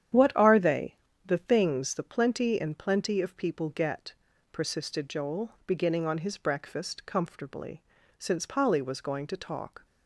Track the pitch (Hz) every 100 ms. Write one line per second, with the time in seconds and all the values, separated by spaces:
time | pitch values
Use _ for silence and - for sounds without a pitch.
0 | _ 233 277 - 214 220 175 131 - _
1 | _ _ - - - 233 180 131 131 -
2 | - - 233 233 240 226 156 156 - 196
3 | 202 202 185 - 175 - 160 147 156 -
4 | - _ _ _ _ - 156 160 - 160
5 | 139 156 143 170 226 _ - 185 175 165
6 | 160 160 190 - - 143 - 147 180 -
7 | - 196 170 - 139 - - - _ _
8 | _ _ - 170 - - 269 160 131 135
9 | - 139 143 185 - 151 - - _ _